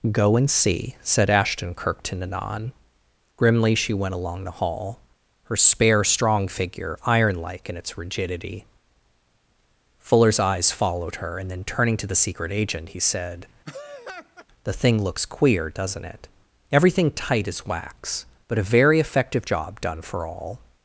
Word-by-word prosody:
"Go 105 0 +3
and 130 +4 +3
see," 130 -4 +2
said 105 -2 +3
Ashton 100 -3 +1
Kirk - - -5
to - - -5
Nanon. 105 +6 -7 0.6
Grimly 115 -1 +4
she 115 0 0
went 95 -2 -3
along 90 +1 -7
the 90 - -9
hall, - - -6 0.4
her - - -5
spare, 110 -2 +7
strong 105 -1 +3
figure 90 -1 -7
iron 110 -5 +3
like 85 +2 -11
in - - -8
its - - -10
rigidity; 90 0 -7 1.3
Fuller's 115 -2 +4
eyes 95 -2 +3
followed 90 -4 -4
her 85 +1 -8
and 95 -1 -9
then 90 +1 -10
turning 115 -2 0
to 100 - -7
the 95 - -6
secret 100 - +1
agent, 95 -6 -4
he 90 - -13
said: 90 0 -1 1.2
"The - - -4
thing 115 -5 +2
looks 95 -3 -2
queer, 100 - +1
doesn't 95 +4 -6
it? - - -16 0.4
Everything 170 +1 +4
tight 115 -6 -2
as - - -7
wax, - - -7 0.2
but 115 - -3
a 105 +1 -2
very 145 +7 +7
effective 155 - -1
job - - -5
done 80 - -6
for - - -8
all." - - -11
100 Hz, 155 wpm, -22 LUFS, 90-115 Hz, 1.3 s, spare